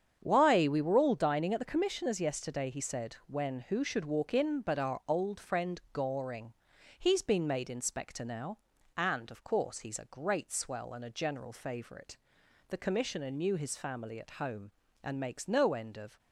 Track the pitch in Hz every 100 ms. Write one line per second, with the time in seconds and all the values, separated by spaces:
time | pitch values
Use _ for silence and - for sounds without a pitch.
0 | _ _ - 226 302 214 147 151 151 214
1 | 302 185 151 147 170 220 247 311 392 -
2 | 311 190 160 - - 143 135 135 - 127
3 | 113 - - 139 143 131 - 214 277 233
4 | 151 151 147 247 302 294 208 143 135 127
5 | - 160 196 202 - 180 180 175 - -
6 | 131 135 131 117 117 _ _ _ - -
7 | 349 381 - 190 156 131 127 123 - -
8 | - - 120 113 143 214 _ _ _ -
9 | 180 131 113 117 - 220 120 - 113 107
10 | - 127 165 190 - - - 120 120 120
11 | 117 - 156 139 123 - 139 120 113 -
12 | - - _ _ _ _ _ 185 - 196
13 | 254 175 135 139 180 185 143 - - 123
14 | 110 113 - - 139 107 101 _ _ _
15 | 135 139 131 - - 254 247 123 110 110
16 | 107 - _